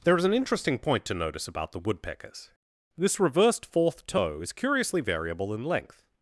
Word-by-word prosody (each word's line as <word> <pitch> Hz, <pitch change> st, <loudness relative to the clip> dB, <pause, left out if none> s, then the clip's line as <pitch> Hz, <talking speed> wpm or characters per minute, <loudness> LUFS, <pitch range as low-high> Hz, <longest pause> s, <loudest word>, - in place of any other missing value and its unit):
There 175 Hz, +1 st, +6 dB
is 175 Hz, -, +2 dB
an 190 Hz, -, +4 dB
interesting 230 Hz, -, +1 dB
point 125 Hz, -9 st, 0 dB
to 110 Hz, -, -3 dB
notice 80 Hz, -4 st, -4 dB
about -, -, -7 dB
the -, -, -8 dB
woodpeckers. -, -, -7 dB, 0.5 s
This 195 Hz, +5 st, +2 dB
reversed 190 Hz, +6 st, +4 dB
fourth 165 Hz, 0 st, 0 dB
toe 75 Hz, +2 st, -1 dB
is 85 Hz, -, -6 dB
curiously 250 Hz, -, +1 dB
variable 85 Hz, -, -3 dB
in 110 Hz, +2 st, -5 dB
length. -, -, -4 dB
165 Hz, 185 wpm, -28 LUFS, -, 0.5 s, There